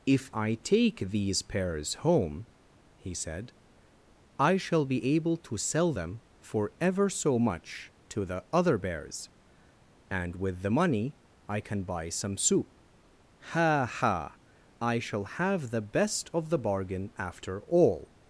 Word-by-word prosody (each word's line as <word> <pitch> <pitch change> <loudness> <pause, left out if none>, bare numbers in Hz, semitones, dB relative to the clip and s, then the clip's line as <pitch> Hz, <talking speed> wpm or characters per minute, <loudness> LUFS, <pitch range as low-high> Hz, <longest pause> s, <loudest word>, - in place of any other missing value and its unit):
"'If 135 -1 +3
I 110 0 0
take 205 - +3
these 100 -1 0
pears 90 -7 -3
home," 75 -1 +1 0.5
he 95 - -11
said, - - -6 0.9
"I 185 +2 +6
shall 165 -4 +2
be 130 -3 -1
able 165 +5 +2
to 135 -9 -8
sell 155 - +2
them 100 - -6 0.2
for 105 -1 -3
ever 190 +3 +4
so 150 -8 +2
much 110 -9 -2 0.2
to 100 - -3
the 90 0 -6
other 175 0 +5
bears, 85 -9 -7 0.8
and 90 -1 -3
with 95 -1 -4
the 100 +1 -2
money 130 - +2 0.3
I 105 +1 -3
can 100 -2 -5
buy 85 -2 -6
some 100 +3 -3
soup. 95 0 +3 0.7
Ha, 155 -5 +4
ha! 110 - -1 0.5
I 120 0 +2
shall 105 -3 -4
have 170 - -1
the 115 -1 -1
best 205 - 0
of 165 -1 -1
the 170 - +3
bargain 95 -3 -3
after 95 +2 -7
all!" 170 +4 +4
110 Hz, 145 wpm, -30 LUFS, 95-160 Hz, 0.9 s, I